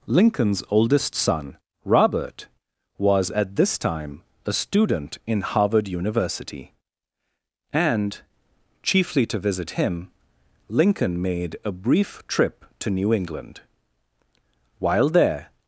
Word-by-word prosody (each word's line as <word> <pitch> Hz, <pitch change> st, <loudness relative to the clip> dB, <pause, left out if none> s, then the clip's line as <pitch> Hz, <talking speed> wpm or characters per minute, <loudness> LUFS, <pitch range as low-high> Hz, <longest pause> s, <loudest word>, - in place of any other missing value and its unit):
Lincoln's 125 Hz, -, +3 dB
oldest 115 Hz, +6 st, +3 dB
son, 70 Hz, -3 st, -1 dB, 0.3 s
Robert, -, -, +2 dB, 0.5 s
was 100 Hz, -2 st, +2 dB
at 100 Hz, -2 st, -2 dB
this -, -, +3 dB
time 75 Hz, -3 st, -5 dB, 0.2 s
a -, -, -1 dB
student 195 Hz, -, 0 dB
in 110 Hz, -3 st, 0 dB
Harvard 105 Hz, +2 st, +2 dB
University, 90 Hz, -, -4 dB, 1.0 s
and, 105 Hz, -1 st, 0 dB, 0.6 s
chiefly 165 Hz, -10 st, +2 dB
to 110 Hz, -, -4 dB
visit 95 Hz, -5 st, -2 dB
him, 90 Hz, +1 st, -3 dB, 0.6 s
Lincoln 120 Hz, -, +2 dB
made 90 Hz, -2 st, -3 dB
a 105 Hz, -, -3 dB
brief 125 Hz, -, 0 dB
trip -, -, 0 dB
to -, -, -3 dB
New 100 Hz, +3 st, 0 dB
England. 90 Hz, -7 st, -4 dB, 1.2 s
While -, -, +2 dB
there -, -, +2 dB
100 Hz, 105 wpm, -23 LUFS, 90-115 Hz, 1.2 s, Lincoln's